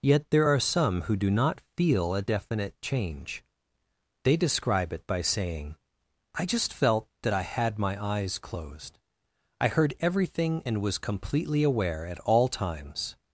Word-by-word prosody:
Yet, 145 +1 +4
there 155 -1 +6
are 145 -3 +5
some 125 - +2
who 110 - 0
do 100 0 0
not 120 +11 +2 0.2
feel 95 - +2
a 100 - -1
definite 105 -1 -3
change. 90 - -4 0.8
They 135 +5 +5
describe 95 - +1
it 80 - -8
by 90 - -1
saying, 85 -5 -1 0.6
"I 165 - -2
just 230 +5 +1
felt 110 0 +2
that 120 -4 +1
I 95 - +1
had 110 +3 -2
my 100 0 -2
eyes 105 -1 -2
closed. 75 -6 -11 0.6
I - - +3
heard 155 -4 +2
everything 165 -2 0
and 110 -4 -1
was 100 -2 0
completely 145 - -1
aware 95 - +1
at 85 0 -9
all 115 +4 +4
times." 75 - -5
105 Hz, 155 wpm, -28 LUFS, 90-145 Hz, 0.8 s, there